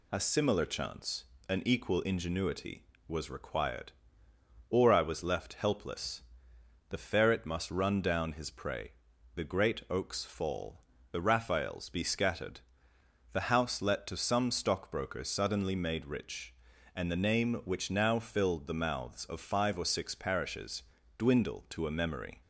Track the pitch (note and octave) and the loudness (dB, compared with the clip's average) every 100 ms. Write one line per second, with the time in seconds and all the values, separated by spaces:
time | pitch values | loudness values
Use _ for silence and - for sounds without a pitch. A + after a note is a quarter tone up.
0 | _ G2 - - D3 F#2 D2+ - B1+ - | _ -4 0 2 4 4 2 -2 -6 -8
1 | - - - - - F#2+ - B2 - F2 | -8 -8 -10 -20 -4 -2 2 0 2 0
2 | - F#2 F2 F2+ F#2 - - - - _ | 2 -2 -2 0 0 -2 -8 -12 -16 _
3 | - D#2+ C2+ C2+ - D#2 C#2+ A#1+ - _ | -6 -4 -4 -10 -4 -2 -2 -4 -12 _
4 | - _ - _ _ - - A#2 A#2+ F#2+ | -20 _ -20 _ _ -20 0 6 8 8
5 | D#2 D#2 F2 F2 - - G#2 G2+ - - | 4 -2 -2 -2 -4 -2 0 0 -6 -8
6 | - - - - - - - _ _ - | -8 -10 -16 -20 -20 -20 -20 _ _ -10
7 | - G#2 A2 A2+ - D#2+ - F2 F#2+ G2+ | 0 4 6 4 -2 -6 -2 0 2 2
8 | F2+ E2+ D#2+ D2+ D2+ - D2+ B1 G#1 - | 2 2 0 -6 -12 -8 -6 -6 -8 -16
9 | _ _ - - D#2+ F#2 G#2+ - - F#2 | _ _ -12 -8 -2 2 2 2 -2 -2
10 | - - - - D#2+ A#1 G#1 - _ - | -2 -10 -10 -4 -2 -2 -8 -14 _ -20
11 | - F2 F#2 A2+ A2+ E2 A1 G1+ - F2 | -8 -2 2 2 2 0 0 -8 -6 -4
12 | D#2+ - F#2+ E2+ G1+ - _ _ _ _ | -4 2 0 0 -10 -12 _ _ _ _
13 | _ _ - F#2+ - B2 B2 - G2+ G2+ | _ _ -6 -4 4 4 4 0 2 0
14 | - F#2 - A#2+ B2 - - F#2 - D2+ | -2 -6 0 0 2 0 0 0 -2 -6
15 | C2 - C2 - G2+ G2+ F#2+ F#2+ E2 D#2+ | -6 -8 -6 -2 0 2 0 0 0 -2
16 | C#2+ C#2+ - - - - - - - F#2 | -4 -8 -8 -12 -12 -20 -20 -20 -12 -4
17 | F2 F2 G#2 A2+ A#2 A#2+ F#2 F2+ - F#2+ | -2 2 2 2 2 -2 -2 -2 0 2
18 | A2 A#2 A2+ G#2 F#2+ E2 C#2 D#2+ E2 C#2 | 4 2 0 2 2 2 -2 -2 0 -2
19 | B1 - - D#2+ - G2+ G#2 F2 E2 - | -6 -12 -10 -10 -2 0 0 0 -2 -2
20 | D#2 - F#2+ F#2 C#2+ - G#1+ - - _ | -4 -6 -2 -2 -2 -8 -10 -12 -14 _
21 | _ - A2+ B2 F2 G1+ - - D#2 D#2 | _ 0 4 6 4 -4 -10 -4 -2 0
22 | E2+ C2+ G1+ - | -2 -4 -10 -14